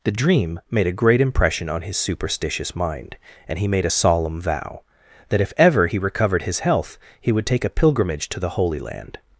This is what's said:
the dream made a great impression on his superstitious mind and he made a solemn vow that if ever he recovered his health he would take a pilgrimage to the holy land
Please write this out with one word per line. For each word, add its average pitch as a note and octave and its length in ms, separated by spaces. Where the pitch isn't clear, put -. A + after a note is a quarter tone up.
the A2 80
dream G#2 500
made G#2 160
a F2+ 120
great A#2 220
impression F2+ 480
on E2 140
his F#2+ 140
superstitious - 760
mind D#2+ 420
and E2 120
he G2+ 80
made F#2+ 180
a E2 60
solemn E2 520
vow D#2+ 420
that G2+ 120
if G2 160
ever C#3+ 320
he G2 120
recovered F#2+ 440
his - 180
health D3+ 380
he - 140
would G#2+ 140
take B2+ 180
a G2+ 60
pilgrimage G#2+ 600
to - 100
the F2+ 200
holy E2 200
land A1 380